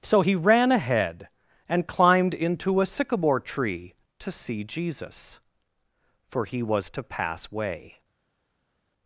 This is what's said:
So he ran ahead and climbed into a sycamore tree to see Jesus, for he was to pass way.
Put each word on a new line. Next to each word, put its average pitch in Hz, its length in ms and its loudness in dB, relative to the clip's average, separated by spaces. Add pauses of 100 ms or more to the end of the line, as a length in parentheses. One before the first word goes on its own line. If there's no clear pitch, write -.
So 208 180 4
he 190 160 4
ran 226 360 4
ahead 113 560 0 (400)
and 170 200 0
climbed 180 460 4
into 180 480 -2
a 190 40 2
sycamore 165 560 0
tree 92 540 -6 (240)
to - 120 -10
see 110 320 -8
Jesus, - 760 -10 (880)
for 117 180 -4
he 120 180 -6
was 107 280 0
to 135 120 -8
pass 85 480 -8
way. 101 480 -8 (1080)